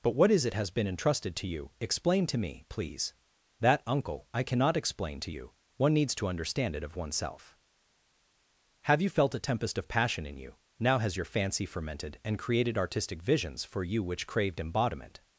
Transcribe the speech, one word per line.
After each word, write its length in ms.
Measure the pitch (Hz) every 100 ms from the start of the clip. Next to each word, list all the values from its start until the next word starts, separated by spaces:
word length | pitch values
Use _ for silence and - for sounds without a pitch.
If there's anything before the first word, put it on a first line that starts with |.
But 120 | -
what 160 | 117 202
is 140 | 202
it 100 | 95
has 160 | 98 101
been 160 | - 101
entrusted 480 | 90 147 - 95
to 120 | 82
you, 260 | 92 80 71 _
explain 440 | 110 - 170 190 180
to 100 | 120
me, 280 | 87 64 -
please."" 460 | - 80 69 - _ _ _ _ _
That, 240 | 117 143
uncle, 440 | - 139 - 69 -
I 120 | 117
cannot 320 | 127 123 139 170
explain 420 | - - 85 71
to 100 | -
you. 240 | 73 64 _ _ _
One 160 | 143
needs 200 | 151 139 -
to 120 | 98
understand 480 | 87 80 - 117 73
it 80 |
of 120 | 76 87
oneself. 580 | 80 - 82 - - _ _ _ _ _ _ _ _ _ _ _ _ _
Have 180 | - 147
you 80 | 196
felt 280 | - 139
a 40 | 120
tempest 380 | - 117 113 -
of 100 | -
passion 400 | 117 120 - 76
in 100 | 69
you; 200 | 64 - _ _
now 180 | 117 131
has 160 | 110
your 100 | 90
fancy 400 | 82 110 98 -
fermented 540 | 95 87 78 73 76 -
and 120 | 110 107
created 400 | - 117 120 110
artistic 460 | 90 110 - 85
visions 400 | 92 151 78 64
for 220 | - 104
you 180 | 90 110
which 240 | 90 87 -
craved 320 | 113 98 85
embodiment 600 | 82 104 117 76 57 - _